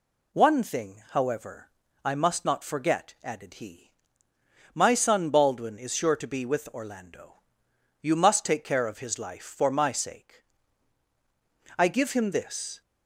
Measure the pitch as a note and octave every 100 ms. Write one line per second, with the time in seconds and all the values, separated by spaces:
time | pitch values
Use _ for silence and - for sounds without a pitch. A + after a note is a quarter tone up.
0 | _ _ _ D#3+ C#4 D4 - C3+ G2+ G2+
1 | - D3 B2+ A2+ G2+ - - _ _ _
2 | C#3 C#3 E3+ - E3 C#3 - D3 E3 G#2+
3 | - _ - G#2+ G2 - A2 E2+ _ _
4 | _ _ _ _ _ _ - D3+ G3+ B3
5 | - G3+ E3 D3 C#3+ A#2+ A2+ G#2 B2 -
6 | E3 D3 B2+ C3+ B2 C#3+ - B2+ A2 G2
7 | F2+ E2 E2 _ _ _ _ _ _ _
8 | D3 D#3+ F#3+ G#3+ - D3+ - C#3 A#2 G2+
9 | B2 A2 G2 F2+ - - C#3 C#3 C#3+ A2+
10 | - E2+ _ _ _ _ _ _ _ _
11 | _ _ _ _ _ _ - - F3+ G#3+
12 | C#4 B3+ G#3+ D3+ - - - - _ _